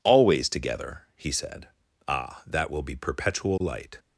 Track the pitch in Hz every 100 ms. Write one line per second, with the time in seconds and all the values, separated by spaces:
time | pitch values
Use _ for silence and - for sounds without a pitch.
0 | 104 135 113 73 - 71 64 58 62 -
1 | _ _ 76 67 76 - - _ _ _
2 | - 67 62 - - 78 78 73 69 67
3 | - 67 104 - 98 95 87 60 - -
4 | _